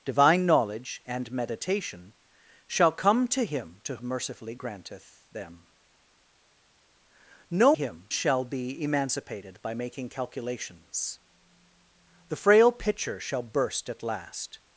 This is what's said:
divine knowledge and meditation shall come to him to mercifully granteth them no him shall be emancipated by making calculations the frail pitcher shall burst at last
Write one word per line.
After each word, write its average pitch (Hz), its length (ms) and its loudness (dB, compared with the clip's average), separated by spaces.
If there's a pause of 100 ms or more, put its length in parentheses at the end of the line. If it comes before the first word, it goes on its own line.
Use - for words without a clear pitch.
divine 147 440 4
knowledge 123 580 2
and 123 260 -6
meditation 120 800 -4 (520)
shall 170 260 4
come 214 360 4
to 262 160 0
him 113 400 -6
to 127 180 -6
mercifully 120 540 -6
granteth 104 800 -12
them 87 340 -12 (1800)
no 214 220 6
him 101 400 -2
shall 131 340 0
be 127 380 -6
emancipated 131 800 -4
by 113 140 -6
making 123 320 -8
calculations - 1120 -8 (1080)
the 156 60 -4
frail 220 360 8
pitcher 165 480 -4
shall 127 240 -4
burst 117 440 -2
at 117 140 -8
last 107 560 -8 (180)